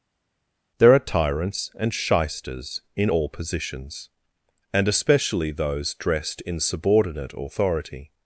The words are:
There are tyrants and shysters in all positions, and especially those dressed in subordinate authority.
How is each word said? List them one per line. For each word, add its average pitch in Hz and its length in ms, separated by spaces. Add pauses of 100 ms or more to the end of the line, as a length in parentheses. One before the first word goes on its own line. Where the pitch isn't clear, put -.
(760)
There 117 140
are 135 180
tyrants 80 680
and 110 160
shysters - 880 (140)
in 104 120
all 82 220
positions, 73 800 (640)
and 98 160
especially 101 640
those 73 420
dressed - 480
in 85 180
subordinate 85 760
authority. 73 760 (140)